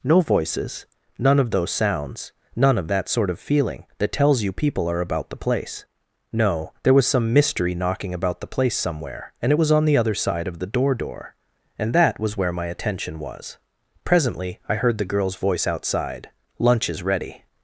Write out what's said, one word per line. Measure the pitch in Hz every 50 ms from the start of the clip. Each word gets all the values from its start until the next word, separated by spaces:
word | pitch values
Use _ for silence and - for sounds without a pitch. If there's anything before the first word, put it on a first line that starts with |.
| -
No | 127 160 185
voices, | 165 - 107 87 80 - - - - 113 - - - _ _ _ _ _ _ -
none | 117 135 139 143
of | 127 117
those | 104 95 85 85
sounds, | - - 110 104 95 78 73 67 - - - - _ _ _ _ _
none | 113 127 139 123 101
of | 82
that | 82 98 98 -
sort | - - 120 104 92
of | 87 -
feeling | - - 143 147 131 95 67 - - _ _ _
that | 104 104
tells | - - 143 147 143 120
you | 107 98
people | 95 - 151 147 - 98 85 85
are | 85 87
about | 90 87 82 80 - _
the | -
place. | - - 123 123 107 - - - - - _ _ _ _ _ _ _ _ _ -
No, | 110 113 101 87 78 80 - _ _
there | - 135 131
was | 139 127
some | - - 127 113 113 117
mystery | 143 143 - - - 90 90 90
knocking | 87 90 90 95 - - 92 90
about | 87 92 90 90 _
the | -
place | - - - 131 123 -
somewhere, | - - - 80 78 76 67 60 57 - - _ _
and | - 127
it | 147
was | 151 160 147
on | 151 156 156
the | 156 147
other | 127 110 113 101
side | - - 101 92 85 85
of | 90 85 80
the | 92
door | 98 - 117 131 139 131
door, | 113 76 67 60 50 - - _ _ _ _ _ _ _ _ _
and | - 104 113
that | 123 170 170 127 -
was | - 110 107 101
where | 101 92 90 87
my | 87 87
attention | 87 85 - - 113 98 90 - 90 80 80
was. | 76 65 53 50 - - - _ _ _ _ _ _ _ _ _ _
"Presently | - 175 175 147 120 80 80 92 90 90 _ _ -
I | 110
heard | 107 - 120 117 107
the | 101
girl's | 92 101 101 98 95 92
voice | - - 98 92 87 -
outside, | 92 85 80 - - - 90 76 67 65 62 - - _ _ _ _ _ _
'Lunch | 113 120 123 113 -
is | - 82 - 87
ready.' | 92 98 90 - - - - _ _ _ _